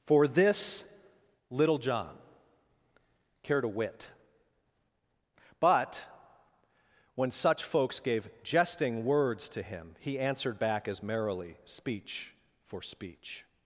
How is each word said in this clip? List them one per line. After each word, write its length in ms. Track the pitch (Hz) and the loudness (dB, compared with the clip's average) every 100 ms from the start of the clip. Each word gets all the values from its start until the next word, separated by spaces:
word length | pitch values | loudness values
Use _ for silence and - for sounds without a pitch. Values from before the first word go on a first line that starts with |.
For 220 | - 151 147 | 6 6 6
this 580 | 131 202 208 - - - - - _ _ _ _ | 6 4 2 -2 -6 -10 -20 -20 _ _ _ _
Little 280 | 127 156 147 | 2 2 2
John 400 | 127 117 82 - - - _ _ _ _ _ _ _ _ _ _ | 0 -2 -4 -14 -20 -20 _ _ _ _ _ _ _ _ _ _
cared 220 | - 143 | 0 0
a 20 | 120 | 0
whit, 440 | 101 107 - - - _ _ _ _ _ _ _ _ _ _ _ _ - _ | -2 -4 -6 -20 -20 _ _ _ _ _ _ _ _ _ _ _ _ -20 _
but 480 | 165 151 131 - - - - - _ _ _ _ _ _ _ | 6 6 2 -8 -14 -20 -20 -20 _ _ _ _ _ _ _
when 160 | - 127 | -4 -2
such 320 | - 170 156 | 2 2 2
folks 360 | - 156 131 - | 0 0 0 -2
gave 300 | 131 113 - - | -2 -2 -2 -16
jesting 640 | - 160 175 - 139 113 | 0 2 2 0 -2 -2
words 440 | 117 147 135 107 - | 2 2 2 -2 -6
to 140 | 113 | -8
him 320 | 92 92 82 85 | -10 -12 -14 -12
he 180 | 143 135 | -8 -4
answered 400 | 131 131 131 107 | -2 -2 -6 -2
back 300 | 110 107 104 | 0 0 -4
as 160 | 98 | -6
merrily, 540 | 101 113 107 92 87 82 | -4 -2 -2 -4 -8 -14
speech 680 | - - - 107 - - - _ _ _ | -18 -10 -6 -6 -8 -12 -12 _ _ _
for 180 | _ 95 | _ -12
speech. 640 | - - 95 80 - - - _ | -12 -12 -14 -14 -16 -16 -18 _